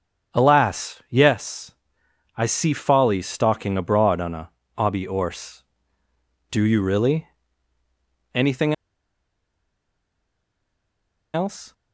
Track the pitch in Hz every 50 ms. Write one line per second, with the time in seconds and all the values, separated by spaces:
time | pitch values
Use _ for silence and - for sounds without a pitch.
0 | _ _ _ _ _ _ _ 123 127 143 147 147 127 101 - - - - - -
1 | _ _ 117 123 143 147 127 98 - - - - - - _ _ _ _ _ _
2 | _ _ _ _ _ _ _ - 117 117 - - - 160 135 - - - 143 135
3 | 135 117 104 92 87 - - - 123 110 107 - - 104 98 95 87 90 104 104
4 | 110 104 90 85 87 85 85 80 80 - _ _ _ _ _ - 110 104 101 98
5 | 92 92 95 95 90 85 - - - - - - _ _ _ _ _ _ _ _
6 | _ _ _ _ _ _ _ _ _ _ - 110 107 107 113 107 95 95 98 104
7 | 113 131 151 160 - _ _ _ _ _ _ _ _ _ _ _ _ _ _ _
8 | _ _ _ _ _ _ - 123 131 143 131 - 156 151 151 _ _ _ _ _
9 | _ _ _ _ _ _ _ _ _ _ _ _ _ _ _ _ _ _ _ _
10 | _ _ _ _ _ _ _ _ _ _ _ _ _ _ _ _ _ _ _ _
11 | _ _ _ _ _ _ - 160 185 202 - - - - _ _ _ _